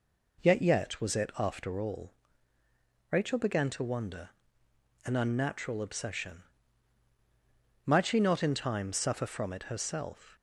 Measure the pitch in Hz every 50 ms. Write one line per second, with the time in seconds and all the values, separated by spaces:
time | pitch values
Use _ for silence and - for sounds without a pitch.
0 | _ _ _ _ _ _ _ _ - 170 185 240 185 175 151 101 95 - - -
1 | 113 101 - 110 107 - - - 113 95 - - - 95 92 98 107 107 92 87
2 | 85 90 _ _ _ _ _ _ _ _ _ _ _ _ _ _ _ _ _ _
3 | _ _ - 175 208 - - 240 - 208 190 165 143 135 - - 131 120 123 120
4 | 113 95 90 87 85 - _ _ _ _ _ _ _ _ _ _ _ _ _ _
5 | _ - 127 127 117 117 120 123 135 143 - - - - 117 107 107 101 - -
6 | - 110 95 - - 92 85 85 - _ _ _ _ _ _ _ _ _ _ _
7 | _ _ _ _ _ _ _ _ _ _ _ _ _ _ _ _ _ - 139 175
8 | 185 - - 226 208 190 175 - 165 151 139 - - 131 113 104 98 98 95 -
9 | - 135 120 - 120 - - - 113 95 92 95 - - 120 104 - - - 156
10 | 139 90 87 - - - - _